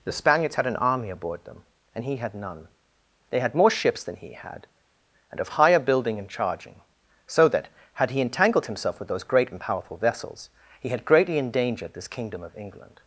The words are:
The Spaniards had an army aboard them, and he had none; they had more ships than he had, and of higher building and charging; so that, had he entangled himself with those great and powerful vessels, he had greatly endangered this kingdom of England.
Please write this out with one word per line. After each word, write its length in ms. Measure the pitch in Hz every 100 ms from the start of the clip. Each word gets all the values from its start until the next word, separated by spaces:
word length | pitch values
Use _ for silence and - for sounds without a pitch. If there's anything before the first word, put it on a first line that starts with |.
The 80 | -
Spaniards 440 | - 160 151 156
had 100 | -
an 120 | 127 110
army 340 | 123 131 107
aboard 340 | 90 85 85
them, 160 | - - _ _ _
and 120 | -
he 100 | 123
had 180 | 135 117
none; 360 | 101 101 80 80 _ _ _ _ _ _
they 100 | 123
had 140 | 123
more 160 | 151 214
ships 340 | - 127 -
than 120 | -
he 160 | 92 -
had, 340 | - - 85 - _ _ _ _ _ _
and 80 | -
of 100 | -
higher 300 | - 156 175
building 380 | 127 131 117 107
and 100 | 98
charging; 500 | - 98 85 - - _ _ _ _ -
so 220 | - 160
that, 200 | 82 - _ _
had 140 | - 127
he 120 | 135
entangled 440 | 123 - 202 202
himself 340 | - 101 95 -
with 100 | 92
those 160 | 92
great 260 | - 127 127
and 100 | 90
powerful 380 | - 95 - -
vessels, 500 | 113 - - - - _ _ -
he 80 | 127
had 160 | 123
greatly 320 | - 156 175 156
endangered 560 | 127 127 123 113 82
this 140 | - -
kingdom 360 | - 110 92
of 140 | 85 -
England. 420 | 101 95 55 _